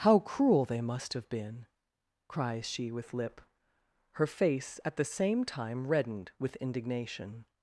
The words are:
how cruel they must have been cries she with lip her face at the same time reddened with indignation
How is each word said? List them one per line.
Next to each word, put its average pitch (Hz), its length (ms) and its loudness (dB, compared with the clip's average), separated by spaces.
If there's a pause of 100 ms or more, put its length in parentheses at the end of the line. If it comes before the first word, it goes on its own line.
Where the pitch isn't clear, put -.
how 214 160 8
cruel 196 480 4
they 117 160 -2
must 120 320 -6
have 120 160 -6
been 113 380 -8 (600)
cries 117 400 -4
she 120 280 -6
with 117 200 -8
lip 120 280 -4 (720)
her 156 140 2
face 147 580 0
at 131 100 -2
the 147 80 0
same 208 400 0
time 127 460 -4
reddened 120 500 0
with 131 180 -2
indignation 120 920 -6 (160)